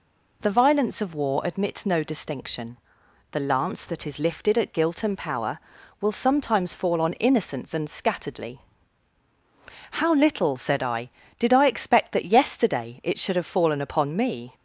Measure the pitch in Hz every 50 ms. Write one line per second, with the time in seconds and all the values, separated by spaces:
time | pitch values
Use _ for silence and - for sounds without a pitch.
0 | _ _ _ _ _ _ _ _ - 208 190 233 247 285 302 285 254 247 - -
1 | 214 180 160 151 143 139 135 143 - 175 - 196 202 - - - - 202 180 160
2 | 156 - 156 - - - 151 131 127 - - - 117 117 120 _ _ _ _ _
3 | _ _ _ _ _ _ - 147 139 139 135 131 147 185 233 - - - 170 -
4 | - 151 143 - 147 165 - - - 208 220 233 - - - 165 160 160 175 -
5 | - 214 196 - - 165 139 123 113 113 143 - _ - - - - - _ _
6 | 202 214 208 - - 262 277 294 - - 226 196 180 175 - - - 175 170 165
7 | 160 160 - - - 254 269 226 - - - 127 - - - 160 151 151 - -
8 | _ 226 202 - - 147 127 - 110 117 127 - _ _ _ _ _ _ _ _
9 | _ _ _ _ _ _ _ _ _ _ _ _ _ - - - - - - -
10 | 294 339 330 277 294 311 - - 190 151 131 123 - - 143 135 135 123 117 117
11 | 120 - _ _ - - _ _ - 233 254 262 285 277 220 - - - 247 220
12 | - - - 202 - 175 208 247 285 - - - - 202 147 123 117 117 120 127
13 | - - - - - - - 180 170 - - 190 170 160 151 139 143 - - 160
14 | 143 143 156 190 247 254 151 120 120 127 _ _